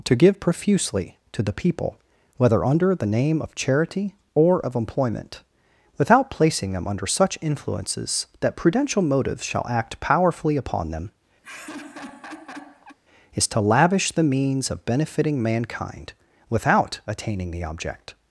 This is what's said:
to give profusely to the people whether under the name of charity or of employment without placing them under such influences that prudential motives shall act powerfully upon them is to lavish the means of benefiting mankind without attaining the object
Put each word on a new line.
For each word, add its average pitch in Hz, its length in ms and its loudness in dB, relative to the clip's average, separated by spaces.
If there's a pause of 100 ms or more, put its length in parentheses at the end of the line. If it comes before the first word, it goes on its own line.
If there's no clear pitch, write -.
to 127 100 6
give 180 240 6
profusely 170 760 0 (140)
to - 120 -2
the 101 100 0
people - 460 -2 (380)
whether 113 280 4
under 170 300 2
the 143 100 -4
name 135 360 0
of 139 140 -8
charity 165 640 -2 (180)
or 170 260 6
of 127 140 -6
employment 113 680 -4 (560)
without 240 320 4
placing 156 420 0
them 90 160 -4
under 98 180 -4
such - 360 0
influences 113 840 -4 (140)
that 120 160 0
prudential 208 460 0
motives 135 420 -2
shall - 240 -4
act 120 320 -4
powerfully 160 560 2
upon 95 360 -2
them 80 200 -8 (2250)
is - 140 -2
to 113 120 0
lavish 151 520 4
the 165 100 0
means 135 480 0
of - 140 -8
benefiting 147 580 0
mankind 113 680 -4 (360)
without 139 600 2
attaining 98 420 -6
the 85 140 -6
object - 500 -10 (160)